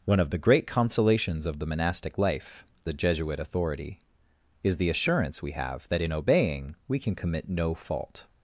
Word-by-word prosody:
"One 100 Hz, -1 st, +4 dB
of 80 Hz, -5 st, +2 dB
the -, -, -2 dB
great -, -, +6 dB
consolations 110 Hz, -8 st, +3 dB
of 80 Hz, -3 st, -4 dB
the 75 Hz, -, -5 dB
monastic 85 Hz, +2 st, -1 dB
life," -, -, -1 dB, 0.2 s
a 80 Hz, -, -2 dB
Jesuit 80 Hz, -1 st, 0 dB
authority, 80 Hz, -5 st, -4 dB, 0.6 s
"is 95 Hz, -3 st, +2 dB
the 90 Hz, -2 st, +1 dB
assurance 80 Hz, -, +1 dB
we 70 Hz, -, -5 dB
have 65 Hz, -1 st, -6 dB
that 85 Hz, 0 st, +1 dB
in 80 Hz, -1 st, -1 dB
obeying 75 Hz, -1 st, +2 dB
we 135 Hz, -, 0 dB
can 110 Hz, -7 st, -3 dB
commit 85 Hz, -2 st, -4 dB
no 85 Hz, -3 st, -1 dB
fault. -, -, -7 dB
80 Hz, 180 wpm, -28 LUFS, 75-90 Hz, 0.6 s, great